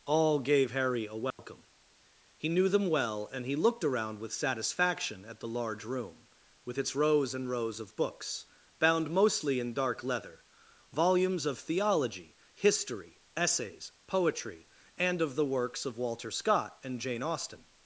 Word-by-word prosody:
All 155 0 +4
gave 135 -1 +4
Harry 130 -3 0
a 105 +1 -11
welcome. 110 - -7 0.7
He 155 - -3
knew 185 +3 +4
them 200 -1 +3
well, 110 -9 0
and 130 -2 -6
he 135 +2 -1
looked 230 +7 +2
around 110 -7 -1
with 110 0 -8
satisfaction 160 - 0
at 115 -1 -14
the - - -6
large 115 -2 -4
room, 125 0 -7 0.4
with 125 +2 -5
its 135 - -1
rows 150 -3 +3
and 130 -1 -4
rows 115 -3 -2
of 110 -3 -11
books, - - -3 0.3
bound 160 -1 +4
mostly 165 -8 +4
in 120 -1 -4
dark 130 -3 -1
leather, 125 -2 -4 0.5
volumes 180 +2 +3
of 140 -5 -2
theology, 200 +5 0 0.2
history, 415 0 +1 0.2
essays, - - +1 0.2
poetry, 170 - -1 0.3
and 180 -1 +2
of 150 -6 0
the 155 - +3
works 125 -2 -2
of 125 -4 -6
Walter 115 -2 -4
Scott 215 - +1
and 130 -2 -6
Jane 120 0 -3
Austen. 160 -2 -4
135 Hz, 160 wpm, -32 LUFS, 120-165 Hz, 0.7 s, All